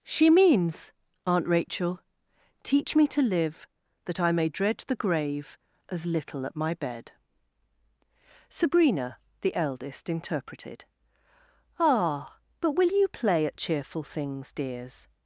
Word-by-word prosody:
"She 315 +1 +5
means, 305 - +5 0.3
Aunt 180 -2 +2
Rachel, 175 +1 0 0.6
"Teach 285 +2 +2
me 305 -1 +7
to 290 0 0
live 170 - 0 0.4
that 175 0 -4
I 170 -1 +3
may 165 -1 +1
dread 200 +8 -1
The 260 - 0
Grave 150 - -2 0.3
as 175 -2 -5
little 155 -5 -3
at - - -8
my 155 +1 -1
bed," 125 -8 -8 1.4
Sabrina, 255 - +2 0.2
the 190 - -1
eldest, 140 -1 -4
interpreted. 165 0 -6 0.9
"Ah!... 195 - +2 0.2
But 325 -4 +1
will 360 +1 +4
you 400 0 +4
play 180 - +1
at - - -8
cheerful 155 0 -3
things, 140 -2 -7
dears?" 125 -3 -7
170 Hz, 125 wpm, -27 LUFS, 145-245 Hz, 1.4 s, me